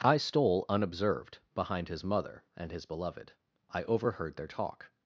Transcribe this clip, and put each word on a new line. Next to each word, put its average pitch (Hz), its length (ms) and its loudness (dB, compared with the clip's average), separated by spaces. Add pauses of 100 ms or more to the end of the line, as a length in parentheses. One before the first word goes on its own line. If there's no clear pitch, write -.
I 147 140 8
stole 113 500 4
unobserved 98 680 0 (160)
behind 90 340 -2
his 85 160 -6
mother 92 400 -2 (120)
and 85 160 -10
his 85 160 -10
beloved. 82 460 -8 (380)
I - 120 -4
overheard 113 520 0
their - 120 -8
talk. - 440 -8 (140)